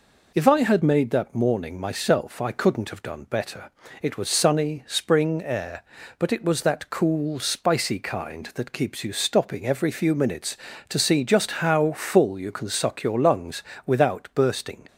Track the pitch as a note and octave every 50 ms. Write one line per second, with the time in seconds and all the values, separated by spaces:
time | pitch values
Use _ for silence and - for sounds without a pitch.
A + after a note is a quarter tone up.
0 | _ _ _ _ _ _ _ E3+ D#3 C4 D4 D4+ B3+ G#3 G#3+ F#3+ D#3+ D3 D3 D3
1 | C#3 A#2 C#3 B2 A2 - - A#2 A#2+ B2 A#2+ G#2 E2+ D#2+ F2 F#2 F#2+ G2+ G#2 -
2 | - - E3 A2 - - - - A#2+ A#2+ A2+ - - G3 C3+ A#2+ G#2 - - G2
3 | - - E2 D2+ C#2+ _ - A2 - - - - - - _ _ - - - -
4 | - C#3+ - - G2+ - - - - D#3 D3+ D#3 D3+ D3+ D#3 C#3 - - - -
5 | - - E3 D3+ D#3 D#3+ D#3+ D#3+ - D3 B2 G#2 E2+ E2+ E2+ - _ _ - -
6 | - - - _ E3+ E3+ A#3 - - E3+ E3 - - E3 D3 - - _ - -
7 | E3+ D#3+ D#3+ D#3 D3 D3+ D3+ C3 - - - - _ F3+ E3+ C3 - - A2+ F#2+
8 | - - - F#2+ D#2 D#2 D#2+ E2 - - - - B2+ - - - C3+ - - -
9 | - G#2 F#2+ - - - - G#3 - - - F2+ F#2 A#2+ C#3 - - D#3+ - -
10 | F3 D#3+ D#3 C#3+ C#3 A2+ F2 D#2 - - - - - - - - - _ - B2
11 | - - E3+ D3+ B2+ - G#3 G#3 - - - - E3 E3 D#3+ D#3 D3+ D#3 D3+ -
12 | - - - G3 D3 G2 F#2+ F#2+ F#2 G#2 G#2+ - A2 G2 - - - A#2 - -
13 | - A#2+ G#2+ A#2 C#3+ E3 C#3 F#2 F2 E2+ - - - - - - _ - C3 B2
14 | D3 B2 - - - - _ - C3+ B2+ A2 - - - - - - - _